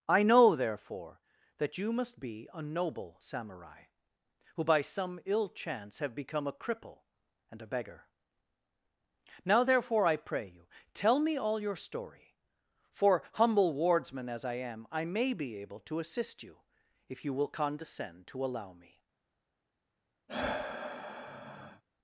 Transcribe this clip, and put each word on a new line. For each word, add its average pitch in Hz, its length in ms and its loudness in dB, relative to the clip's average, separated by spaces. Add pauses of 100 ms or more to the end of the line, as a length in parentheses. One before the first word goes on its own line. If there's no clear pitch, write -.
I 196 160 6
know, 226 320 10
therefore, 107 640 -4 (360)
that 147 200 -2
you 208 160 -2
must 240 260 -4
be 113 340 -10
a 165 80 -10
noble 151 580 -4
Samurai, 92 680 -10 (680)
who 160 80 -2
by 156 180 6
some 180 440 -4
ill 202 220 2
chance 107 520 -8
have 135 160 -2
become 143 320 -4
a 139 60 -2
cripple - 480 -8 (480)
and 110 120 -14
a 110 60 -12
beggar. 107 400 -6 (1400)
Now, 214 180 4
therefore, 233 420 2
I 160 120 4
pray 123 320 -6
you 87 180 -20 (260)
tell 240 260 4
me 302 180 0
all 214 220 -2
your 208 160 -4
story; - 600 -8 (540)
for, 196 340 4 (100)
humble 208 420 4
wardsman 143 520 2
as 117 160 -6
I 123 120 -2
am, 117 340 -8
I 160 160 -4
may 226 280 -2
be 139 240 -6
able 101 240 -10
to 156 180 -4
assist - 420 -2
you, 85 220 -16 (440)
if - 160 -12
you 143 80 -2
will 139 160 2
condescend 143 800 -6
to 131 180 -6
allow 113 300 -6
me." - 300 -20 (3000)